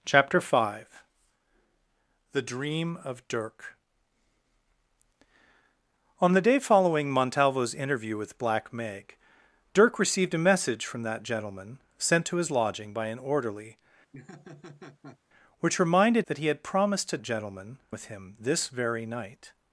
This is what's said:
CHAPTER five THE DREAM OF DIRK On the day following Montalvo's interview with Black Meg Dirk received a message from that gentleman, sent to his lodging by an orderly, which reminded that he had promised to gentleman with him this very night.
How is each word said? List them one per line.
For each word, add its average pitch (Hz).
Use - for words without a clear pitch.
CHAPTER 147
five 107
THE 139
DREAM 147
OF 123
DIRK -
On 180
the 185
day 240
following 170
Montalvo's 131
interview 113
with 104
Black 110
Meg 110
Dirk 226
received 185
a 165
message 165
from 120
that 113
gentleman, 107
sent 170
to 180
his 170
lodging 107
by 110
an 113
orderly, 117
which 165
reminded 196
that 139
he 156
had 147
promised 196
to 185
gentleman 107
with -
him 98
this 135
very 117
night. 117